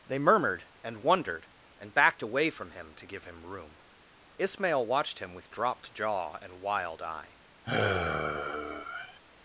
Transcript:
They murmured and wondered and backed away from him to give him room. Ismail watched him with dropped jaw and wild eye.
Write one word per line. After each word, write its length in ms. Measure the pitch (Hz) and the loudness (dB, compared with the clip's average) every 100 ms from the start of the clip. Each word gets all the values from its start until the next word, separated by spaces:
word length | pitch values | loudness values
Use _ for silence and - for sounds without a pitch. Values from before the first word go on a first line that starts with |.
They 140 | - 135 | -4 4
murmured 440 | 147 214 123 90 - - | 6 8 6 0 -6 -12
and 200 | 113 113 | -10 -2
wondered 440 | 131 185 123 82 - - - - | 4 4 4 -6 -10 -20 -20 -16
and 160 | 104 | -2
backed 300 | 143 156 - | 6 6 6
away 260 | 113 127 160 | -2 2 2
from 220 | - 90 | -2 -12
him 240 | 90 78 | -12 -14
to 100 | 78 | -16
give 200 | 87 95 | -12 -12
him 200 | - 85 | -12 -14
room. 360 | 85 95 78 78 - - - - - - | -12 -12 -12 -18 -20 -20 -20 -20 -20 -4
Ismail 480 | 190 - 185 143 | -4 0 2 2
watched 340 | 110 131 151 - | 2 2 0 -6
him 140 | 95 | -10
with 180 | 90 - | -10 -12
dropped 420 | - 120 123 - | -2 0 -2 -10
jaw 460 | - 107 101 82 - | -2 0 0 -2 -8
and 200 | 98 92 | -14 -6
wild 420 | 98 101 87 80 | 0 0 0 -4
eye. 340 | 85 78 - - - - - - 101 92 82 76 76 76 73 76 76 73 76 73 - - - - | -6 -8 -10 -20 -20 -14 -2 2 2 2 0 -2 -2 -4 -6 -6 -8 -10 -10 -10 -12 -18 -20 -20